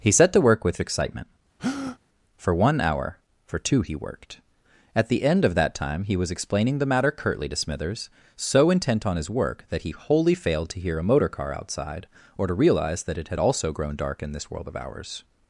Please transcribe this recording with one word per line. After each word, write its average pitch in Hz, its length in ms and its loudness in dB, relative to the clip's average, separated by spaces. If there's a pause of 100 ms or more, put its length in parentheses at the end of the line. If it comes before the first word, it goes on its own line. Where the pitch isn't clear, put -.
He 107 100 4
set 175 220 6
to - 80 6
work 113 220 6
with - 160 -2
excitement. - 460 -4 (1080)
For - 160 0
one 117 280 4
hour, 76 400 -2 (260)
for 82 140 -6
two 131 220 2
he 78 120 -6
worked. - 480 -12 (540)
At 110 140 2
the 123 120 2
end 165 240 4
of 90 80 2
that 82 220 2
time 82 300 -4
he 101 100 0
was 90 160 -2
explaining 117 480 0
the 139 80 0
matter 131 240 2
curtly - 380 -4
to 71 60 -6
Smithers, 78 540 -6 (260)
so 151 360 4
intent 127 340 0
on 90 100 0
his 76 140 -4
work 104 400 -4
that 82 140 -4
he 78 80 -6
wholly 160 420 0
failed 82 360 -2
to 92 100 -10
hear 85 180 -2
a 82 60 -2
motor 120 260 4
car 71 240 -6
outside - 540 -10 (280)
or 98 120 -2
to 90 60 -2
realize 87 500 2
that 82 160 -6
it 80 80 -10
had 78 120 -6
also 82 360 0
grown 73 240 -4
dark 71 240 -6
in 76 100 -8
this 73 180 -10
world 76 200 -10
of 73 60 -14
ours. - 500 -12 (240)